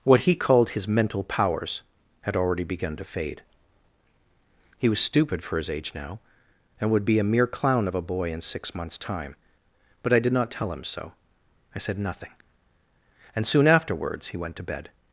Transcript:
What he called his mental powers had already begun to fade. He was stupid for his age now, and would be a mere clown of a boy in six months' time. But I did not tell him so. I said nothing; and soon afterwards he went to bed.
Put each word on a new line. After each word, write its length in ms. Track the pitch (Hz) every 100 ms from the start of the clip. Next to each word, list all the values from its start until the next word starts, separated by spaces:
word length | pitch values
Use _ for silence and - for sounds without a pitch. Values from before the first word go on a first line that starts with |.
What 180 | - 127
he 140 | 185
called 340 | 165 - 127 117
his 180 | 107 98
mental 360 | 110 107 98
powers 600 | - - 98 82 85 - _ _ _ _
had 140 | -
already 280 | 95 90 87
begun 320 | 87 90 90 78
to 60 |
fade. 380 | - 92 76 - _ _ _ _ _ _ _ _ _ _ _ _ _ _
He 120 | 120
was 100 | 107
stupid 440 | - 147 151 85
for 140 | - 82
his 120 | 80
age 240 | 78 78
now, 260 | - 71 101 _ _ _ _ _ _
and 100 | 110
would 160 | 107
be 140 | 101 107
a 40 |
mere 220 | 101 117 123
clown 400 | - 139 127
of 100 | 98
a 60 | 90
boy 300 | 85 92 85
in 100 | 80
six 320 | - 101 -
months' 240 | 90 85 -
time. 380 | - 92 71 - _ _ _ _ _ _
But 100 | 123
I 80 | 120
did 120 | 120
not 180 | 127 117
tell 200 | - 104
him 140 | 73
so. 280 | 80 - - _ _ _ _ _ _
I 40 | -
said 200 | - 98
nothing; 320 | 98 - - _ _ _ _ _ _ _ _ _ -
and 100 | 110 110
soon 200 | 147 147
afterwards 640 | 160 - 80 76 78 -
he 80 | 90
went 180 | 82 82
to 60 |
bed. 260 | 92 73 - _ _